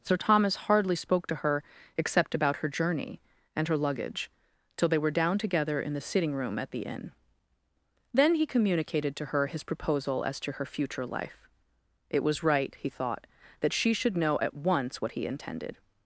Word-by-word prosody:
Sir 185 - +3
Thomas 210 0 +5
hardly 210 -4 +3
spoke 180 +1 0
to 165 - -1
her 150 -1 0 0.3
except 165 +1 +2
about 145 -3 +2
her 155 - -2
journey 165 +1 -2 0.3
and 155 0 0
her 160 -2 +2
luggage 145 -3 -3 0.5
till 170 - +3
they 160 - +4
were 155 0 +1
down 170 +4 +2
together 160 -9 0
in 145 - -4
the 145 - -3
sitting 165 0 0
room 135 -2 -3
at - - -4
the - - -4
inn. - - -8 1.0
Then 290 +7 +6
he 315 -1 +3
communicated 165 - +1
to 150 - -5
her 140 0 +1
his 155 +1 -7
proposal 145 -4 -1
as 135 - -3
to 145 - -4
her 140 +1 -5
future 130 -1 -4
life. - - -8 0.6
It - - +1
was 150 +1 0
right, 145 -4 +3
he - - -5
thought, - - -5 0.3
that - - +2
she 230 -1 +4
should 225 -3 0
know 155 -3 +2
at - - -1
once 145 -4 0
what - - -4
he - - -3
intended. - - -7
155 Hz, 190 wpm, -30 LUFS, 145-180 Hz, 1.0 s, Then